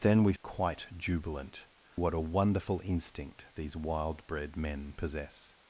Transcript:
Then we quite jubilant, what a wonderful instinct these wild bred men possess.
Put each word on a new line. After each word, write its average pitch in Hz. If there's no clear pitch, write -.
Then 107
we 101
quite -
jubilant, 78
what 85
a 82
wonderful 92
instinct 87
these 78
wild 78
bred 73
men 73
possess. 76